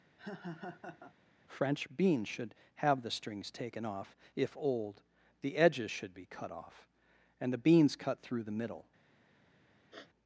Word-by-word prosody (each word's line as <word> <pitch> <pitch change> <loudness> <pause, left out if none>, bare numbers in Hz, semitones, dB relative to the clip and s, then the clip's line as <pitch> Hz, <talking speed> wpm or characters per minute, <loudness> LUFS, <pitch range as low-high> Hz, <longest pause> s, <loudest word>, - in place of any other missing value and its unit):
French 140 +2 -1
beans 170 - +4
should 115 -4 -7 0.2
have 140 -3 +3
the 110 - -7
strings 105 -4 -5
taken 115 -3 -8
off 100 -1 -8 0.2
if 135 -1 -1
old, 115 -8 -2 0.4
the 140 - -4
edges 150 - +5
should 105 -5 -7
be 95 - -15
cut - - -11
off, - - -15 0.5
and 125 - -2
the 125 - -1
beans 160 +2 +8
cut 135 - -4
through 120 -2 -4
the 105 - -10
middle. 110 +2 -6
120 Hz, 135 wpm, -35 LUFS, 110-140 Hz, 0.5 s, beans